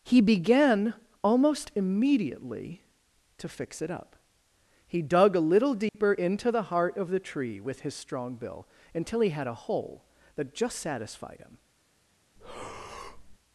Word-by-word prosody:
He 250 0 +7
began 225 - +5 0.3
almost 280 +8 +3
immediately 210 +8 -1 0.5
to - - -10
fix - - -11
it - - -5
up. - - -12 0.7
He 175 - -3
dug 180 +6 +5
a - - +4
little 200 - +4
deeper 210 -2 +1
into 200 +5 0
the 235 -2 0
heart 175 -1 -1
of 190 -3 -4
the 190 0 0
tree 130 - -7
with 135 +5 -9
his 145 - -7
strong 125 0 -8
bill 115 - -13 0.3
until 170 +8 -4
he 215 -3 +4
had 145 -5 -6
a 120 - -6
hole 110 - -7 0.3
that 145 -2 -7
just 235 +6 -3
satisfied - - -9
him. - - -24
195 Hz, 140 wpm, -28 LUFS, 160-230 Hz, 0.7 s, He